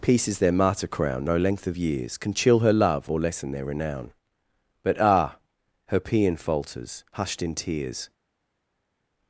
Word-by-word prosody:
Peace 120 -3 +3
is 105 -2 -3
their - - +4
martyr 95 +2 +2
crown: 70 -1 -3
No 85 +2 +1
length 95 +2 0
of 90 -1 -4
years 75 -8 -3
Can 105 - -5
chill 115 +3 +5
her 110 -1 +5
love 100 -10 +2
or 80 - 0
lessen 80 -4 -3
their 70 -1 -7
renown! 70 -3 -6 0.7
But - - 0
ah! - - +4 0.5
her - - +1
paean 100 -7 +1
falters, 70 -7 -6
hushed - - -4
in 80 -3 -4
tears. 75 -7 -5
85 Hz, 160 wpm, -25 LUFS, 70-100 Hz, 0.7 s, chill